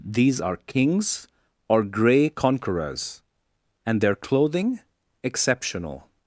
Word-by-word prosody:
These 125 +6 +2
are 90 -8 -3
kings 155 +11 0 0.4
or 110 0 +4
grey 120 +9 +4
conquerors, 95 - -2 0.6
and 115 -2 0
their 100 -2 +3
clothing 175 - 0 0.4
exceptional. 75 -6 -2
120 Hz, 95 wpm, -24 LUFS, 100-140 Hz, 0.6 s, or